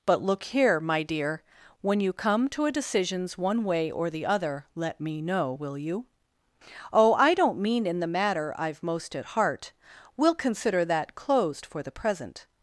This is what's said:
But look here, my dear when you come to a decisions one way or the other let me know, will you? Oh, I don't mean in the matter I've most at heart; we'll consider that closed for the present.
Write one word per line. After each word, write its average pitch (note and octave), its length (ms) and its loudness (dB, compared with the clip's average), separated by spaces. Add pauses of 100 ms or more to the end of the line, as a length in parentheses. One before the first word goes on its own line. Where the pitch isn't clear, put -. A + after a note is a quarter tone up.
But F3+ 160 4
look F#3+ 220 -2
here, A#3+ 360 2
my D#3+ 240 0
dear D#3 400 -4 (380)
when G3+ 180 2
you F#3+ 140 0
come A3+ 360 0
to D4+ 160 -2
a D4+ 60 0
decisions F#3 680 -4
one G3+ 260 0
way E3 260 0
or E3+ 200 -4
the D#3 160 -6
other D#3 400 -2 (100)
let E3 260 -6
me D#3 200 -6
know, D#3+ 320 -2
will C#3 260 -8
you? E3 280 -6 (880)
Oh, A3 220 8
I D4+ 220 6
don't C4+ 240 4
mean A3 280 2
in F3 140 0
the E3 60 -2
matter F3 500 0
I've D#3+ 260 -4
most E3 320 -4
at C3+ 120 -6
heart; - 460 0 (440)
we'll D#4+ 180 4
consider G3+ 500 2
that E3 300 0
closed G#3+ 500 0
for D3 180 -8
the - 80 -8
present. E3 560 -6 (160)